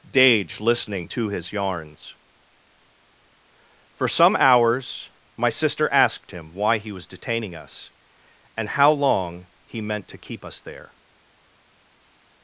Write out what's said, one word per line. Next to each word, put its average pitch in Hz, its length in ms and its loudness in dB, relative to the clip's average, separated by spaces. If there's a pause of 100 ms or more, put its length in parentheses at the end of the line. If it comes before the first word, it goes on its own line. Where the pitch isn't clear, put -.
Dage 120 500 2
listening 107 480 -2
to 110 220 -4
his 92 240 -6
yarns 90 640 -6 (1800)
for 127 160 -2
some 185 280 4
hours 127 760 4 (260)
my 120 140 2
sister - 400 0
asked 135 400 2
him 80 240 -12
why 107 240 2
he 104 120 -8
was 92 160 -10
detaining 117 480 -6
us - 360 -14 (640)
and 107 140 -4
how 143 200 4
long 98 540 0 (220)
he 113 160 -8
meant 107 240 -4
to - 100 -14
keep - 280 -12
us 85 160 -12
there. 73 340 -14 (1500)